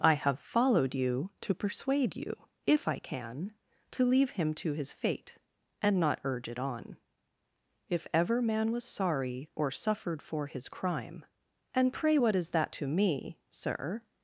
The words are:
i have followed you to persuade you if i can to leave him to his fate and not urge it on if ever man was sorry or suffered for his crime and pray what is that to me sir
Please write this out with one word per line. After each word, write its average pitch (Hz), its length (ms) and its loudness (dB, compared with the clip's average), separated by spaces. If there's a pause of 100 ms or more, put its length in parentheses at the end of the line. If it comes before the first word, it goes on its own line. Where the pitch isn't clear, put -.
i 160 120 6
have 139 240 0
followed 214 560 2
you 131 340 0 (120)
to - 120 -2
persuade 254 600 -2
you - 180 -6 (320)
if 294 220 4
i 147 100 0
can 131 560 -6 (380)
to 254 140 2
leave 262 260 4
him 156 240 0
to 151 180 -2
his 147 180 -4
fate - 460 -4 (440)
and 202 180 4
not 160 240 2
urge 127 240 -2
it 120 100 -6
on 127 400 -6 (920)
if 170 260 -2
ever 196 280 2
man 220 300 0
was 240 120 -2
sorry 139 720 -2
or 147 140 0
suffered 180 520 -2
for 151 260 -4
his 131 220 -8
crime 139 560 -4 (480)
and 254 200 2
pray 311 240 2
what 233 200 4
is 175 140 0
that 160 240 0
to 139 140 -4
me 165 500 0 (120)
sir - 520 -6 (220)